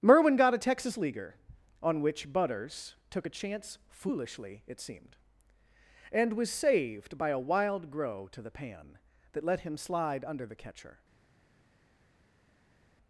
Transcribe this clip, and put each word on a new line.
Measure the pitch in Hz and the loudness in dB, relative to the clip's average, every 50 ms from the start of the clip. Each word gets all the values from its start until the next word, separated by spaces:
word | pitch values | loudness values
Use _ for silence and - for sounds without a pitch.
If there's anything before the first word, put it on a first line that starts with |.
Merwin | - 214 269 320 320 302 269 | 12 10 10 10 10 6 6
got | 247 262 254 240 | 6 6 4 4
a | |
Texas | 240 - 247 254 254 - 254 - | 2 0 0 -2 0 -2 -6 -4
leaguer, | 233 175 143 - 107 95 80 - - _ - - - - - - _ | -2 -2 -2 -2 -6 -10 -10 -14 -18 _ -20 -20 -20 -20 -20 -16 _
on | - 165 165 156 | 0 0 0 2
which | 147 151 147 - - 143 135 | 0 0 0 -2 -12 -4 0
Butters | 185 180 139 120 98 110 151 - - - - - _ _ _ | 0 0 0 -2 -6 -8 -10 -12 -14 -14 -16 -18 _ _ _
took | - 190 - | -8 -6 -6
a | 160 | -6
chance | - - - 196 202 214 202 - - - _ _ | -10 -8 -8 -6 -6 -8 -10 -14 -18 -18 _ _
foolishly, | - - - - 277 160 123 - - - 110 98 101 101 _ | -20 -8 -6 -4 -4 -4 -4 -8 -10 -12 -12 -14 -14 -16 _
it | - 123 - | -16 -14 -14
seemed | - - 110 76 - - - _ _ _ _ _ _ _ _ _ _ _ _ _ _ _ - - - - | -12 -14 -14 -16 -18 -20 -20 _ _ _ _ _ _ _ _ _ _ _ _ _ _ _ -20 -20 -14 -2
and | - 214 233 233 214 | 0 2 2 2 2
was | 226 240 - | 0 -2 -2
saved | - - - 294 262 185 135 117 107 104 - - - | -2 2 4 4 4 4 2 -2 -6 -10 -12 -14 -6
by | 135 165 151 | -4 -2 0
a | 143 131 | 0 0
wild | 127 143 175 196 202 208 202 190 170 151 | 0 2 2 2 2 2 -2 -4 -6 -8
grow | 135 151 147 123 104 98 98 | -6 -4 -4 -4 -4 -6 -10
to | 92 - - | -12 -14 -14
the | 107 95 | -14 -14
pan | _ - 143 120 98 80 76 71 73 - _ _ _ _ _ _ | _ -12 -12 -12 -12 -14 -18 -20 -20 -20 _ _ _ _ _ _
that | - 151 147 | -10 -4 -2
let | 170 185 180 | -2 -2 -2
him | - 170 151 | -2 -8 -8
slide | 147 - - 180 170 165 151 139 135 131 | -8 -6 -4 -4 -2 -2 -2 -2 -4 -6
under | 156 151 135 127 | -8 -8 -8 -8
the | 104 107 | -10 -12
catcher. | - - 113 - - - - 57 _ _ _ _ _ _ _ _ _ _ _ _ _ _ _ _ _ _ _ _ _ _ _ _ _ _ _ _ _ _ _ _ _ _ _ _ _ _ _ _ _ _ | -16 -16 -18 -18 -16 -20 -20 -20 _ _ _ _ _ _ _ _ _ _ _ _ _ _ _ _ _ _ _ _ _ _ _ _ _ _ _ _ _ _ _ _ _ _ _ _ _ _ _ _ _ _